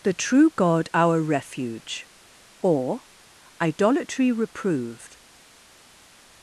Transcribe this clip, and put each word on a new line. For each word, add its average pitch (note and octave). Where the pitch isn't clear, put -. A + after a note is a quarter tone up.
The F#3+
true D4+
God E3
our E3
refuge; C3+
or, D#3+
Idolatry A#3+
reproved. D#3+